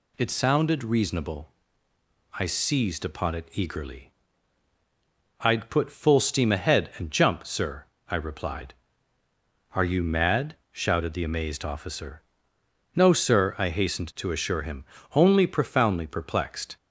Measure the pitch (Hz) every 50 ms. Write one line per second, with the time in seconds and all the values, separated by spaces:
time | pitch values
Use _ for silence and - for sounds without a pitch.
0 | _ _ _ - 123 113 - - - 131 139 151 160 151 160 139 117 110 117 117
1 | 107 90 - 85 73 80 78 73 78 _ _ _ _ _ _ _ _ _ _ _
2 | _ _ _ _ _ _ - - 95 87 - - - - 156 135 120 95 82 -
3 | - 90 - - 92 85 80 85 82 - - 104 92 78 - 82 73 67 64 67
4 | - _ _ _ _ _ _ _ _ _ _ _ _ _ _ _ _ _ _ _
5 | _ _ _ _ _ _ _ _ - 117 117 113 - - - 151 - - - -
6 | - 151 147 135 - - - 139 123 110 104 92 - 160 147 107 80 - - -
7 | 90 76 - - 175 127 87 - - - - - 92 76 71 71 - _ _ _
8 | _ - - 82 76 78 76 - - 76 67 73 71 67 - _ _ _ _ _
9 | _ _ _ _ _ _ _ _ _ _ _ _ _ _ - 95 92 87 90 92
10 | 87 82 78 80 82 87 98 120 143 151 - _ _ _ _ - - 107 90 85
11 | 82 85 78 90 85 80 80 82 80 78 76 - - 78 73 76 - 80 - -
12 | 80 69 76 - _ _ _ _ _ _ _ _ _ _ _ _ _ _ _ 165
13 | 185 185 170 - - - 120 101 95 98 - - 98 90 80 98 98 87 - -
14 | 87 80 _ - - 95 82 80 - - 92 80 73 78 73 67 - _ - -
15 | - _ - 147 170 190 196 196 185 180 - - 131 - - 135 120 107 95 85
16 | 82 76 - 85 78 - - 95 71 - - - - - - _ _ _